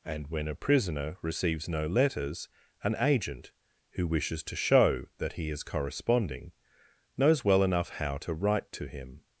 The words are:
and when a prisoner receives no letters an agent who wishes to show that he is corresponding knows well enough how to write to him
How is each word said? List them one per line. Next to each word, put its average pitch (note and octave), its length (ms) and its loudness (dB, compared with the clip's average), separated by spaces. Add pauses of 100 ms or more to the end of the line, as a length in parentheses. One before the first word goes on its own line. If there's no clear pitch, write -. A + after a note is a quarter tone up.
and D2+ 260 -4
when D#2 180 -2
a D2+ 80 -4
prisoner E2+ 640 0
receives E2 480 -2
no D#2 180 -2
letters F2 640 -2 (340)
an G#2+ 160 0
agent A#2 520 -2 (400)
who F2+ 160 0
wishes D#2+ 360 0
to - 120 -10
show E2+ 520 4 (100)
that D2+ 160 -4
he D#2 160 -4
is D2+ 140 -4
corresponding D2+ 880 -2 (680)
knows C#3+ 280 4
well G2 180 6
enough F2+ 260 2
how C#2+ 280 -4
to E2 160 -4
write G2+ 400 0
to D2+ 140 -6
him C2 340 -10 (180)